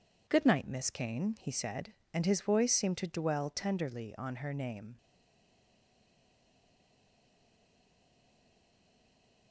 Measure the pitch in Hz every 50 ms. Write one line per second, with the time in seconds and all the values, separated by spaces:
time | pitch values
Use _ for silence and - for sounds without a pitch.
0 | _ _ _ _ _ _ - 311 - 269 180 135 - - 131 127 - - - -
1 | 131 113 113 127 175 214 226 - - 147 131 - - 110 101 135 175 - - _
2 | _ _ - 170 165 190 202 185 - - 208 214 233 240 - - - 185 180 -
3 | - 170 - 170 156 160 151 147 143 151 - - - 196 196 180 165 131 120 120
4 | 113 107 - - 123 131 127 120 139 147 143 139 131 123 113 101 104 107 120 117
5 | _ _ _ _ _ _ _ _ _ _ _ _ _ _ _ _ _ _ _ _
6 | _ _ _ _ _ _ _ _ _ _ _ _ _ _ _ _ _ _ _ _
7 | _ _ _ _ _ _ _ _ _ _ _ _ _ _ _ _ _ _ _ _
8 | _ _ _ _ _ _ _ _ _ _ _ _ _ _ _ _ _ _ _ _
9 | _ _ _ _ _ _ _ _ _ _